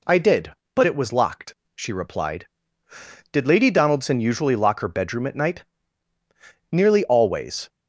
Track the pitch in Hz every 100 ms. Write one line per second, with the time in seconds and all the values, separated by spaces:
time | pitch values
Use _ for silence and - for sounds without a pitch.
0 | - 180 202 127 - - _ - 170 147
1 | 113 120 104 - - _ _ - - 92
2 | 85 95 78 80 - _ _ _ _ -
3 | - - _ 143 131 180 262 175 151 147
4 | - 127 113 113 147 117 104 107 101 90
5 | 90 117 135 135 151 180 _ _ _ _
6 | _ _ _ _ - _ _ 165 208 208
7 | - 120 107 82 62 - - _